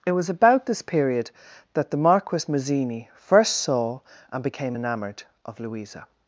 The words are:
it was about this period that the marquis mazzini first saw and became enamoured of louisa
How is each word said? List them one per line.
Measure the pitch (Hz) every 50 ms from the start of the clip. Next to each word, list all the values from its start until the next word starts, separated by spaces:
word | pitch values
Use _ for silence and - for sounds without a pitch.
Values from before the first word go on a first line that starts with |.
| _
it | 180 180
was | 180 175 185
about | 180 175 226 233 254 269 -
this | - 220 -
period | - - - 156 139 135 127 120 117 - _ _ - - - - _ _ _
that | 156 139 _
the | -
marquis | 147 151 165 180 196 190 - 185 160 -
mazzini | - 147 139 131 139 143 139 131 120 117 113 113 _ _
first | _ _ - 185 208 220 - -
saw | - - - 135 123 117 113 123 139 _ _ - - _ _
and | - 131 123
became | 139 - - 143 127 123
enamoured | 120 120 120 117 110 104 101 107 - - _ _ _ _
of | - 107 -
louisa | 117 110 113 110 104 - - 80 76 _ _ _ _